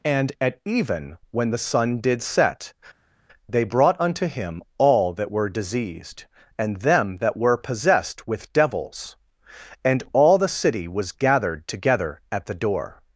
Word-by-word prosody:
And 135 -2 +1
at 130 -1 0
even, 85 - -3
when 120 0 -1
the 120 - -2
sun 120 +1 0
did 125 0 0
set, - - +1 0.8
they 120 -1 +1
brought 135 - +4
unto 175 +1 0
him 85 - -7
all 135 -10 +5
that 105 +2 -5
were 105 -1 -1
diseased, 100 -2 -7 0.3
and 105 -2 -3
them 95 0 +2
that - - -1
were 120 +2 +3
possessed 120 -4 0
with - - -7
devils. - - -1 0.7
And 130 0 +2
all 150 +8 +8
the 195 -1 +1
city 90 - -1
was 95 +1 -5
gathered 130 - +1
together - - -1
at - - -4
the - - -7
door. - - -4
120 Hz, 150 wpm, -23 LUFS, 100-135 Hz, 0.8 s, all